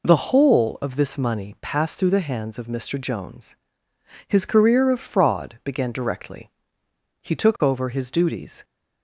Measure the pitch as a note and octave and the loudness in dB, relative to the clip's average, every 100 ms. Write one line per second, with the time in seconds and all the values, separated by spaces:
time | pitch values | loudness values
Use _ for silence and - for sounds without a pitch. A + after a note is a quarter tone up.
0 | D3 D#3 - C4 D4 D3+ A2+ - C#3 B2+ | 4 4 4 4 6 6 2 -2 -6 -2
1 | C#3+ - B2+ A2 G2+ G2+ - D3 D#3+ - | -2 0 -2 -2 -6 -12 -4 -2 -2 0
2 | F#3 G3 D3 A#2+ A2 A2 A#2 A#2 - C#3 | 0 0 -2 -6 -6 -8 -6 -6 -6 -6
3 | B2+ A2 E2 - - _ _ _ _ _ | -4 -6 -8 -14 -20 _ _ _ _ _
4 | _ - _ G3+ - A3 G#3+ B3 C4 B3 | _ -20 _ 0 4 4 4 4 2 0
5 | - G3+ C#3+ F#2 C#2 - - C3 B2 A#2+ | -2 2 2 2 -8 -10 -8 -4 -4 -4
6 | A#2+ G2 - G2 G#2+ _ _ _ _ _ | -4 -4 -10 -16 -18 _ _ _ _ _
7 | _ _ - - G#3+ G#3+ C#3+ B2+ B2+ C3 | _ _ -8 0 0 2 0 0 -4 -4
8 | B2 E3+ F3 A2+ - - - _ _ _ | -4 0 0 -2 -10 -16 -20 _ _ _